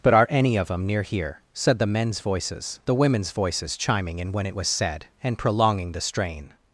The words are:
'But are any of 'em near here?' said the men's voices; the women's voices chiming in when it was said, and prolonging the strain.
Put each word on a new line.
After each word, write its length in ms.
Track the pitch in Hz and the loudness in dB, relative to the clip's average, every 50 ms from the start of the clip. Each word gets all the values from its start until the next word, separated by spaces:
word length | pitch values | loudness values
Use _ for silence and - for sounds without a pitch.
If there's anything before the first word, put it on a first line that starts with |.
| - | 6
'But 100 | 127 110 | 8 8
are 140 | 110 117 - | 8 6 6
any 280 | 151 135 131 131 117 | 4 2 4 4 4
of 140 | 101 90 - | 2 0 -2
'em 140 | 92 87 95 | -4 -4 -2
near 180 | 98 104 107 104 | -2 -2 -2 -2
here?' 380 | - 113 98 82 71 - - _ _ _ | -2 -4 -4 -4 -6 -10 -14 _ _ _
said 260 | - - 147 131 101 | 0 2 2 2 2
the 60 | 110 | 0
men's 340 | 104 104 113 117 117 104 - | 0 0 0 -2 -2 -4 -4
voices; 580 | - 104 95 87 - - - - - - - - _ | -4 -4 -4 -2 -4 -6 -10 -10 -10 -12 -14 -8 _
the 100 | - 127 | -2 2
women's 360 | 127 143 143 127 107 95 - | 4 4 4 4 2 -2 -4
voices 460 | - - 98 90 - - 87 - - | -2 -2 -2 0 -2 -4 -6 -8 -6
chiming 420 | - - - 113 101 92 85 82 87 | -4 -2 0 0 0 -2 -4 -6 -6
in 120 | 87 95 | -6 -4
when 140 | 95 104 98 | -4 -4 -4
it 120 | 98 92 | -4 -4
was 120 | 101 90 | -4 -4
said, 400 | - - - 104 85 76 80 - _ _ _ - | -2 -2 0 -2 -2 -4 -6 -12 _ _ _ -4
and 140 | 127 117 | -4 -4
prolonging 540 | - - 123 104 113 113 110 104 95 87 90 | -2 -2 0 2 4 4 4 4 0 -4 -6
the 100 | 82 85 | -6 -6
strain. 520 | - - - 113 98 85 80 76 71 69 - _ _ _ | -6 -4 -4 -4 -4 -4 -6 -10 -14 -16 -20 _ _ _